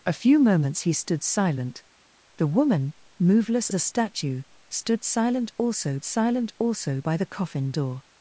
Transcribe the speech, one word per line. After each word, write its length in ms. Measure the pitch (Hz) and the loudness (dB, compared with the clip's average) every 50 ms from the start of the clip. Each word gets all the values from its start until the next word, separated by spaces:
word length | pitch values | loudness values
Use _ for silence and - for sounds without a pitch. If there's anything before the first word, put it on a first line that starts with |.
| _ | _
A 100 | 180 165 | -2 -4
few 260 | - - 240 285 302 | 2 4 6 6 8
moments 420 | 277 226 190 165 147 135 151 - | 6 6 6 4 2 0 -2 -2
he 120 | - 170 156 | -2 0 -2
stood 280 | - - - 170 151 | -2 -2 -2 -4 -2
silent. 640 | - - - 208 196 180 143 127 123 127 - - _ _ _ _ _ _ _ _ _ _ _ | -2 -2 0 0 2 0 0 -2 -4 -6 -8 -12 _ _ _ _ _ _ _ _ _ _ _
The 100 | - 165 | -2 0
woman, 460 | 147 147 233 294 294 208 143 135 143 - - - - _ - | 2 2 2 4 4 2 2 0 -2 -6 -10 -20 -20 _ 2
moveless 500 | 180 175 196 226 214 226 233 247 226 - 190 | 4 4 4 4 4 2 -2 -2 -2 -2 -4
a 60 | 175 | -4
statue, 640 | - - - 240 233 196 - - 160 139 131 127 139 _ - - _ _ | -4 -2 -2 -2 -2 -2 -4 -6 -4 -4 -4 -6 -8 _ -20 -20 _ _
stood 340 | - - - - 226 220 - | -12 -8 -2 -2 -2 -2 -2
silent 480 | - - 240 226 240 247 254 240 214 _ | -4 -2 0 0 0 0 -2 -4 -4 _
also 420 | - 233 240 220 - - 147 135 139 - | -2 -2 -2 -2 -4 -4 -4 -4 -4 -6
silent 480 | - - 226 220 233 240 254 240 214 - _ | -4 -2 0 0 0 0 -2 -4 -6 -4 _
also 420 | 233 233 220 - - 147 135 135 | -2 -2 -2 -4 -4 -4 -4 -2
by 160 | 139 160 160 | -2 -2 -2
the 80 | 165 190 | -2 -2
coffin 480 | - - - 190 160 - 143 135 135 | -6 -4 -8 -8 -6 -4 -4 -4 -4
door. 320 | 127 156 139 131 127 131 _ _ _ _ | -4 -4 -4 -4 -6 -10 _ _ _ _